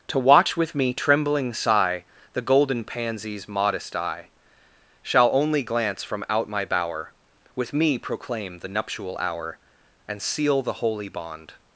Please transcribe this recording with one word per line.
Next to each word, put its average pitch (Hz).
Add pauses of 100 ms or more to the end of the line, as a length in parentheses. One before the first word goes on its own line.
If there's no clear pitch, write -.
To 139
watch 139
with 165
me 131
trembling 143
sigh, 95 (280)
The 123
golden 131
pansy's 110
modest 98
eye 85 (720)
Shall 123
only 147
glance 113
from 104
out 110
my 101
bower, 85 (420)
With 123
me 147
proclaim 110
the 95
nuptial 95
hour, 82 (480)
And 104
seal 143
the 120
holy 107
bond. 80 (220)